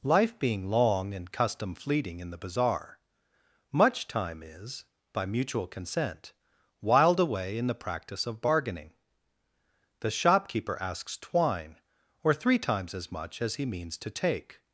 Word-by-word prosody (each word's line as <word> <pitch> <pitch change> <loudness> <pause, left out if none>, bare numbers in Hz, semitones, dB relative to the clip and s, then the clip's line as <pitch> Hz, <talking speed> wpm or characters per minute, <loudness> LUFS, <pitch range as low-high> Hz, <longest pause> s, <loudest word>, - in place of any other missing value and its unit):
Life 205 - +4
being 110 -8 -1
long 100 -3 +3
and 90 -2 -10
custom 110 -6 -1
fleeting 145 - -2
in 90 -1 -10
the 85 - -11
bazaar, 110 +7 -1 0.7
much - - +5
time 80 -1 -4
is, 95 +11 -11 0.3
by 95 - -2
mutual 115 -1 -2
consent, 90 -1 -5 0.5
whiled 175 +4 +7
away 105 - 0
in 120 +1 -1
the 120 - +1
practice 90 +2 -5
of 115 -2 -6
bargaining. 115 - 0 1.1
The - - -1
shopkeeper - - +3
asks - - -5
twine 95 - 0 0.4
or 155 -1 +6
three 250 - +4
times 95 - -2
as 90 -2 -8
much 80 +7 -8
as 115 -1 -1
he 140 - -3
means 85 -7 -6
to - - -8
take. - - -3
105 Hz, 145 wpm, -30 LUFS, 90-130 Hz, 1.1 s, whiled